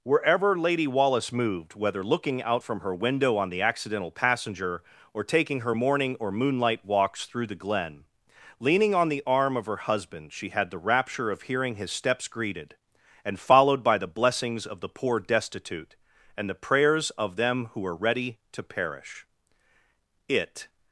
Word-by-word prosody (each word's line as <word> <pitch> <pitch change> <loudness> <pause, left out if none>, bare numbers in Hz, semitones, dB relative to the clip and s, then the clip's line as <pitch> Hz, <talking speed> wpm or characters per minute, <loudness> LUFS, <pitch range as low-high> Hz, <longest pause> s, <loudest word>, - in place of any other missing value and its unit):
Wherever 200 - +4
Lady 170 -2 +2
Wallace 135 0 +2
moved 105 -10 -3
whether 105 -2 -2
looking 140 - -1
out 120 +1 0
from 105 - -6
her 95 - -4
window 130 +6 +1
on 100 -2 -1
the 90 +1 -6
accidental 105 -6 -1
passenger, 100 -8 -1 0.3
or - - -6
taking 155 -4 +2
her 120 -1 -1
morning 130 +2 +1
or - - -4
moonlight 120 -1 0
walks 100 -1 +1
through 120 -1 -5
the 105 - -9
glen, 85 -6 -4 0.6
leaning 195 - +4
on 170 -2 +4
the 145 -1 -2
arm 135 0 +3
of 115 -3 -3
her 110 - -6
husband 85 -8 -4
she - - -8
had - - -1
the - - -10
rapture - - +1
of - - -7
hearing 130 -4 -3
his 105 - -7
steps 125 -2 -1
greeted 105 -6 -7 0.5
and 100 -3 -5
followed 135 0 +7
by 110 - +5
the 95 - -6
blessings 115 +3 0
of 105 -5 -12
the - - -6
poor 125 -4 -2
destitute, 95 - -3 0.4
and 105 -1 -4
the 95 - -4
prayers 150 +6 +3
of 105 -4 -5
them 125 +1 0
who 110 - -7
were 90 -3 -4
ready 120 +4 -1
to - - -9
perish. - - -7 1.0
It - - -2
120 Hz, 170 wpm, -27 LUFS, 100-135 Hz, 1.0 s, followed